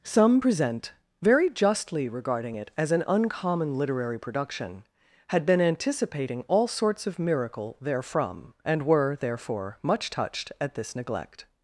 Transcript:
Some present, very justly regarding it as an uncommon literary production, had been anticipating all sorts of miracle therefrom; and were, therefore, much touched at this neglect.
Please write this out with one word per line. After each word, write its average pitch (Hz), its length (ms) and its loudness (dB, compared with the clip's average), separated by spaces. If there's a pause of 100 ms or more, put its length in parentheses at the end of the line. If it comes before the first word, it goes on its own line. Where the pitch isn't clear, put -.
Some 233 380 6
present, 151 540 0 (300)
very 277 260 6
justly 196 580 0
regarding 120 500 -4
it 107 220 -10
as 151 140 0
an 165 160 2
uncommon 180 680 0
literary 127 440 -2
production, 110 680 -8 (440)
had 170 160 0
been 180 160 6
anticipating 147 880 -2
all 214 200 4
sorts 214 400 -2
of 185 120 -6
miracle 123 640 -2
therefrom; 127 760 -4 (100)
and 156 180 0
were, 143 340 2
therefore, 113 640 -6
much 196 300 -2
touched - 400 -6 (100)
at 143 140 -4
this - 200 -8
neglect. 120 500 -8 (180)